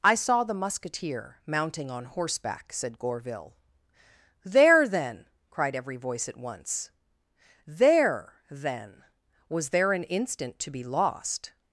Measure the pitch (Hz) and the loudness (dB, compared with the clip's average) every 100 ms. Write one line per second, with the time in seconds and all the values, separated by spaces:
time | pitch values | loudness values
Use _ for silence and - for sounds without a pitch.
0 | 196 220 - 240 233 196 196 - - - | 4 4 2 2 0 -2 -4 -4 -10 -8
1 | 165 123 123 - - 151 160 156 139 123 | -6 -6 -8 -18 -4 -2 -2 -6 -8 -8
2 | 123 - 165 - 113 - - - 123 117 | -8 -6 -4 -4 -6 -8 -10 -8 -8 -6
3 | 123 120 123 110 76 _ _ _ _ _ | -6 -4 -8 -10 -12 _ _ _ _ _
4 | _ _ _ _ 190 240 311 330 269 185 | _ _ _ _ 2 8 8 8 6 0
5 | 131 110 - _ _ - 139 131 127 127 | -2 -8 -20 _ _ -2 -2 -2 -8 -6
6 | 127 120 - 113 123 101 - - - _ | -6 -4 -6 -8 -12 -10 -6 -6 -8 _
7 | _ _ _ _ _ _ - 156 262 330 | _ _ _ _ _ _ -18 4 6 8
8 | 247 117 - _ _ 143 147 120 104 - | 4 0 -8 _ _ -6 -6 -6 -10 -20
9 | _ _ _ _ _ 165 139 180 190 190 | _ _ _ _ _ -6 0 2 2 0
10 | - 185 254 - 127 - - 135 123 139 | -2 -4 -4 -6 -8 -8 -10 -10 -4 0
11 | 185 - - - - _ _ | 0 -2 -8 -8 -10 _ _